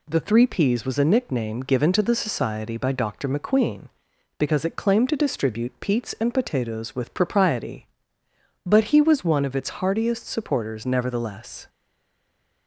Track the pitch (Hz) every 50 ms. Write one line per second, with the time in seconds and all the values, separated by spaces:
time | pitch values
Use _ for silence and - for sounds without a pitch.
0 | _ - 156 160 - - 208 233 247 240 - - 156 127 123 120 - 131 123 143
1 | 139 151 190 247 247 - 131 120 110 107 107 120 131 - 135 123 139 165 185 214
2 | 202 226 240 - - 214 - - 135 110 107 107 110 113 113 113 - 131 135 -
3 | 117 107 - _ - 127 135 143 - - - 277 240 127 104 104 - - _ _
4 | _ _ _ _ _ _ _ _ 147 143 156 143 - 170 - - - 202 190 214
5 | 247 262 302 277 302 277 - - - 131 104 117 117 127 _ _ - - 202 240
6 | - - - _ 226 240 - 269 247 - - 131 120 113 113 110 113 - - 127
7 | 123 - _ - 180 - - 208 190 170 135 117 127 120 110 123 - _ _ _
8 | _ _ _ _ _ _ _ _ _ _ _ _ _ 175 202 220 208 - 294 302
9 | 294 311 311 - - 170 156 143 139 135 120 135 - - - - 190 190 196 220
10 | 226 233 233 - - - - 226 214 - 147 120 107 110 110 110 110 127 127 127
11 | 120 127 120 120 117 107 101 98 - - - - - _ _ _ _ _ _ _
12 | _ _ _ _ _ _ _ _ _ _ _ _ _